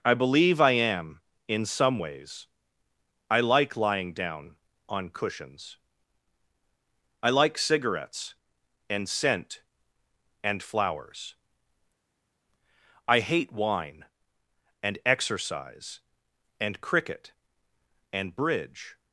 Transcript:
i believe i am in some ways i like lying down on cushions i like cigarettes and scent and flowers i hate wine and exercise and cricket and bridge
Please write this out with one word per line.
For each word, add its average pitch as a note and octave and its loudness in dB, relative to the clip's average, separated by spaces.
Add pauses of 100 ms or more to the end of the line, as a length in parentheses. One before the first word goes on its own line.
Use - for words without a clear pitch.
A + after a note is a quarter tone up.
i B2 6
believe D3 4
i C#3+ 8
am G2 0 (260)
in A2 0
some C3 2
ways D2 -10 (800)
i A2+ 4
like C3 4
lying G2 0
down D#2+ -8 (340)
on F#2+ -4
cushions - -10 (1400)
i A#2+ 2
like D3+ 4
cigarettes A#2 -2 (540)
and G2+ -4
scent - -2 (760)
and G#2 -2
flowers - -4 (1700)
i A#2+ 6
hate D3 0
wine F#2 -2 (760)
and G2+ -4
exercise D#2+ -4 (580)
and G#2 -4
cricket - -4 (800)
and F#2+ -6
bridge B2+ -4 (160)